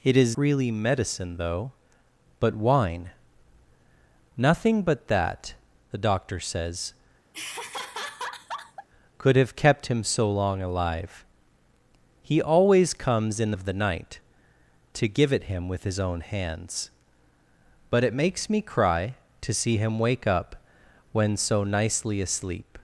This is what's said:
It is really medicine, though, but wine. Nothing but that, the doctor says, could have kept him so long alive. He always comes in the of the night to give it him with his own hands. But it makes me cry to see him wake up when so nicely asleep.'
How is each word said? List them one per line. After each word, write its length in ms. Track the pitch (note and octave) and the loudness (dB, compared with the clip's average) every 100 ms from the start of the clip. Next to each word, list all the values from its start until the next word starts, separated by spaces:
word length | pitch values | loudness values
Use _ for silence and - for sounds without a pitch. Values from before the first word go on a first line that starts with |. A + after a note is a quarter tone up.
It 140 | C3+ C3 | 6 6
is 180 | A#2+ A2+ | 4 2
really 340 | C#3+ C#3 B2+ | 2 2 0
medicine, 680 | G#2+ A2+ C3+ G#2+ - F2+ E2+ | 0 0 0 -2 -4 -8 -4
though, 340 | E2+ E2+ B2 _ _ _ _ _ _ _ | -2 -2 -6 _ _ _ _ _ _ _
but 160 | A#2 G#2+ | 0 2
wine. 540 | A2 C#3 G2 E2+ F2 - _ _ - - _ _ _ _ _ _ _ - | 2 2 2 -4 -12 -20 _ _ -20 -20 _ _ _ _ _ _ _ 0
Nothing 440 | C3 F3 A3+ A3 | 2 4 2 2
but 260 | F3 D3 - | 2 -2 2
that, 460 | G2+ F2 F2+ - - _ _ _ | 0 0 -4 -14 -18 _ _ _
the 40 | G2+ | -2
doctor 440 | G#2+ F#2+ - F2 | 0 0 -2 -8
says, 520 | - F2 E2+ F2 - _ _ _ _ - - - - - - A4 - - B4 - - - - - - _ _ _ | -6 -4 -4 -6 -10 _ _ _ _ -14 -12 -12 -12 -12 -12 -10 -10 -8 -10 -10 -12 -12 -12 -20 -20 _ _ _
could 180 | C3 C3 | 2 4
have 220 | B2 - | 2 2
kept 300 | D3+ C#3 - | 2 2 -2
him 180 | A#2+ G#2 | -4 -2
so 260 | - G#2+ | 0 0
long 300 | G2+ G2 F#2+ | 2 0 -2
alive. 640 | F#2 F2+ E2+ E2 - - _ _ _ _ _ _ _ _ _ _ | -4 -2 -2 -2 -8 -14 _ _ _ _ _ _ _ _ _ _
He 200 | - D3 | -2 0
always 520 | - D#3+ G3 F#3+ F3 | 4 4 6 6 4
comes 480 | - - A2+ A2 G#2+ | 0 0 2 0 0
in 100 | G#2+ | -2
the 60 | |
of 140 | G#2 | 0
the 80 | F#2+ | -4
night 460 | F#2+ G#2 E2+ - - _ _ _ _ _ _ _ | -2 -2 -2 -8 -20 _ _ _ _ _ _ _
to 120 | - A#2 | -4 -2
give 240 | A#2+ C#3+ | 2 2
it 120 | B2 | 2
him 260 | - F#2 F2+ | -2 -6 -4
with 140 | F2+ | -4
his 160 | G2+ F#2 | -4 -2
own 220 | F#2 E2+ | -2 -4
hands. 680 | - G#2 F2 E2 F2+ - - _ _ _ _ _ _ _ _ _ - | -6 -6 -4 -6 -8 -10 -10 _ _ _ _ _ _ _ _ _ -2
But 120 | A#2+ | 0
it 100 | A#2+ | 2
makes 360 | B2 E3+ - - | 0 -2 -2 -2
me 140 | G#3+ | -2
cry 500 | G#3+ - F#2+ E2+ G2+ C3 _ _ | 0 2 4 2 -2 -8 _ _
to 120 | - | -6
see 240 | G#2+ A#2+ A2 | -4 0 0
him 220 | A2 A2 | 0 0
wake 260 | A2+ B2+ | 0 0
up 300 | G#2+ F2 - - _ _ - _ _ | 0 0 -2 -16 _ _ -20 _ _
when 260 | A2 G#2 G2+ | 0 2 0
so 260 | - G#2+ | 0 0
nicely 560 | G2+ G#2 A2 - A2+ G2+ | 0 0 0 -2 -2 -2
asleep.' 460 | F#2 - F#2+ F2+ - - | -2 -4 -4 -8 -10 -20